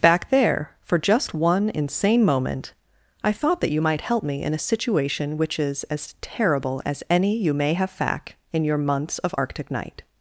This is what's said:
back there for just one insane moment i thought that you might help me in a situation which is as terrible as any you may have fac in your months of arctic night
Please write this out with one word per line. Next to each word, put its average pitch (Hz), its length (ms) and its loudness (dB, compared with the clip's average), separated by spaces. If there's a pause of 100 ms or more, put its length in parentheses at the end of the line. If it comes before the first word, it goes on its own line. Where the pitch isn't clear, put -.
back 175 300 4
there 220 400 2 (120)
for - 140 0
just 202 380 0
one 175 340 2
insane 202 560 2
moment 131 480 0 (500)
i 214 80 2
thought 339 300 0
that 185 80 0
you 151 120 0
might 156 200 0
help 233 220 -2
me 143 180 -4
in 147 100 -2
a 156 80 -2
situation 151 800 -2
which 156 220 -2
is 143 260 -2
as - 360 -6
terrible 139 680 -2
as 143 200 -4
any 196 300 2
you 180 160 2
may 147 220 2
have 190 160 -2
fac - 440 -4 (160)
in 160 120 0
your 151 160 0
months 143 400 -2
of - 160 -4
arctic 139 380 -4
night - 320 -8 (180)